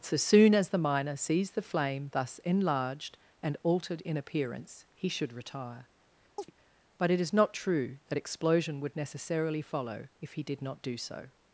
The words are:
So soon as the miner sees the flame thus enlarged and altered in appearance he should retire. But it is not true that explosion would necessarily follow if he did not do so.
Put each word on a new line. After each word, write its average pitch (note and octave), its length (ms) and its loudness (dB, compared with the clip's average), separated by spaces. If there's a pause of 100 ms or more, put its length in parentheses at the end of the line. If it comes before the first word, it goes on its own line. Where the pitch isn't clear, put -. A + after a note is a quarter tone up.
So - 140 0
soon G#3+ 380 10
as G3 140 2
the F#3 100 0
miner C#3+ 360 2
sees F3 360 0
the G#3+ 100 -4
flame C#3 500 -2
thus C3 280 -2
enlarged D3 800 0 (240)
and D3 200 0
altered E3+ 380 0
in D#3 160 -4
appearance C3+ 680 -6 (100)
he - 120 -4
should D3+ 240 -4
retire. A#2+ 560 -12 (1120)
But F3 140 2
it F3+ 80 2
is E3+ 140 -2
not G#3 200 4
true C#3 440 -2 (100)
that D3+ 100 -2
explosion D#3+ 640 0
would C#3 160 -6
necessarily D#3 680 -4
follow B2 460 -6 (140)
if - 120 -12
he D3+ 100 -6
did C#3 180 -6
not C3+ 220 -8
do B2 140 -6
so. - 320 -12 (240)